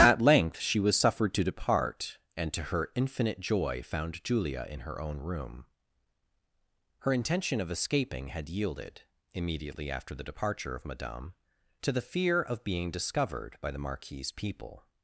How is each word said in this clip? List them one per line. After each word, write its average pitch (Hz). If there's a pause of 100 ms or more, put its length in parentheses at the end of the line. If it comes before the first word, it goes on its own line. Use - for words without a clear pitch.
At 120
length 113
she -
was 101
suffered 110
to 98
depart, 82 (180)
and 82
to 85
her 80
infinite 123
joy 76
found 80
Julia 76
in 71
her -
own 76
room. 67 (1400)
Her 135
intention 135
of 85
escaping 82
had 76
yielded, 85 (300)
immediately 76
after 67
the 65
departure -
of 64
madame, 64 (460)
to 139
the 123
fear 175
of 120
being 87
discovered 73
by 71
the 69
marquis's 67
people. - (200)